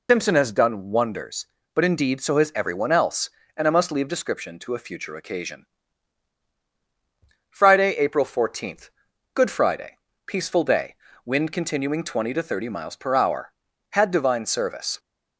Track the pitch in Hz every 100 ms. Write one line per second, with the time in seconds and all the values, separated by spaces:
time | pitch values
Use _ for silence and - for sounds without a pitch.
0 | - 240 208 160 127 104 120 107 98 110
1 | 117 90 58 - - _ _ - 180 165
2 | 135 131 - 143 151 107 92 90 117 165
3 | 101 - - _ _ - 156 165 180 143
4 | 139 170 - 107 - 85 - 120 - 82
5 | - 78 - 92 82 73 _ _ _ _
6 | _ _ _ _ _ _ _ _ _ _
7 | _ _ _ _ _ - 196 190 196 -
8 | 143 151 131 - 113 - 104 - - _
9 | _ _ _ - 254 - 110 80 - _
10 | _ _ - 95 - 180 147 101 65 _
11 | _ - - 135 156 175 165 147 139 156
12 | 175 117 113 139 160 98 117 90 80 -
13 | 135 131 98 71 - _ _ _ _ 202
14 | 208 175 131 120 107 - 98 64 - -
15 | _ _ _